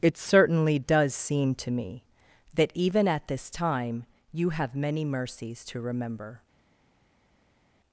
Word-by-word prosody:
It 165 Hz, -2 st, +4 dB
certainly 160 Hz, -6 st, +5 dB
does 145 Hz, 0 st, +3 dB
seem 140 Hz, -1 st, 0 dB
to 125 Hz, -, -8 dB
me 120 Hz, -1 st, -5 dB, 0.5 s
that 155 Hz, -2 st, +3 dB
even 185 Hz, +4 st, +2 dB
at 155 Hz, -4 st, -1 dB
this 135 Hz, -3 st, -7 dB
time 125 Hz, -8 st, -3 dB, 0.3 s
you 170 Hz, +2 st, -1 dB
have 155 Hz, -6 st, -4 dB
many 145 Hz, +2 st, -2 dB
mercies 125 Hz, -3 st, -6 dB
to 125 Hz, -, -9 dB
remember." 115 Hz, -2 st, -7 dB
140 Hz, 130 wpm, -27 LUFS, 120-160 Hz, 0.5 s, certainly